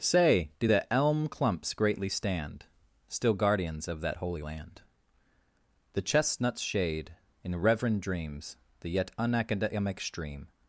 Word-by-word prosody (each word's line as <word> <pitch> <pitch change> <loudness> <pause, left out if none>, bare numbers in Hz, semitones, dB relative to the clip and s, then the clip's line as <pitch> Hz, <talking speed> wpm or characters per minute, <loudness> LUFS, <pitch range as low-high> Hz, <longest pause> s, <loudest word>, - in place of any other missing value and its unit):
Say, 165 - +6
do 115 - +1
the 110 -1 +3
elm 150 +4 +3
clumps 115 - -1
greatly 105 -2 +1
stand 90 -6 -3 0.4
Still 115 -3 +2
guardians 90 -6 0
of 85 -2 -5
that 80 - -2
holy 85 -4 -5
land? 75 0 -11 1.1
The 100 - -1
chestnuts 125 +2 +2
shade, 85 -4 -2 0.3
in 90 -1 -4
reverend 110 +2 +2
dreams, 80 -5 -6 0.2
The 85 - -7
yet 95 +1 -1
unacademic 110 -4 -1
stream? 75 -4 -7
95 Hz, 130 wpm, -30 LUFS, 85-115 Hz, 1.1 s, Say